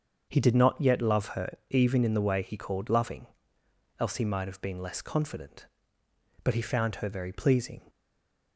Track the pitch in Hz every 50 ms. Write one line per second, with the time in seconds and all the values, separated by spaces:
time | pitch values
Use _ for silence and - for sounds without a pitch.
0 | _ _ _ _ _ _ - 139 117 127 113 123 123 131 - - 143 131 123 -
1 | 120 110 107 107 101 - - 107 90 - - _ _ _ - 131 123 123 131 127
2 | 117 113 110 107 101 101 95 98 95 - 107 101 - - 98 95 95 - 110 117
3 | 113 - 76 65 65 - _ _ _ _ _ _ _ _ _ _ _ _ _ -
4 | 117 107 - - 117 107 101 95 95 98 92 - - 98 92 90 92 90 - -
5 | - - - 151 151 - - 80 73 67 - - - _ _ _ _ _ _ _
6 | _ _ _ _ _ _ _ - _ 127 104 117 113 - - 120 113 113 107 -
7 | - 101 107 95 90 90 98 - - 143 131 123 117 - - - - - _ _
8 | _ _ _ _ _ _ _ _ _ _ _